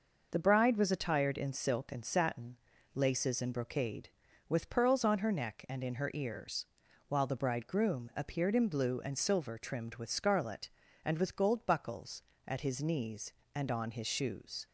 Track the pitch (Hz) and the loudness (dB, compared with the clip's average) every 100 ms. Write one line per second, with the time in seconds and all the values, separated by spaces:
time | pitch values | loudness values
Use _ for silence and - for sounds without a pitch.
0 | _ _ _ 170 185 208 240 214 190 185 | _ _ _ 2 6 6 6 4 2 2
1 | - 151 139 139 139 131 - 120 - 120 | 2 2 2 0 -4 -2 0 0 -2 -10
2 | - 185 165 - 120 123 _ _ _ 135 | -2 0 0 -2 -12 -14 _ _ _ 0
3 | 135 127 135 123 123 120 117 147 120 107 | 0 2 0 0 -2 -4 -4 -2 -2 -6
4 | - _ _ _ _ 160 - - 240 269 | -12 _ _ _ _ -2 0 2 4 4
5 | 220 208 220 180 113 - - 131 127 120 | 4 2 0 0 -4 -6 -8 -4 -4 -2
6 | 143 151 127 104 - - - _ _ _ | -4 -2 -4 -6 -8 -10 -10 _ _ _
7 | _ 143 135 127 131 120 - 196 220 135 | _ 0 0 2 2 0 0 2 2 0
8 | 120 - 143 - 180 233 226 147 127 127 | -4 -6 -4 0 2 4 2 2 2 2
9 | - 139 - 196 135 113 - 127 113 117 | -2 -2 2 2 0 -8 -6 -4 -4 -8
10 | 120 - 202 196 117 101 - _ _ _ | -6 -2 2 2 0 -6 -12 _ _ _
11 | 151 156 185 - 202 233 - 160 - 110 | -2 0 0 2 2 2 2 0 0 -8
12 | - - _ _ - 131 135 127 151 160 | -10 -14 _ _ -6 -2 -2 -2 -2 0
13 | 113 110 - _ _ 143 135 117 113 113 | -2 -6 -12 _ _ -6 -2 -2 -2 -4
14 | 110 - 131 98 - - - | -4 -2 -2 -4 -8 -10 -10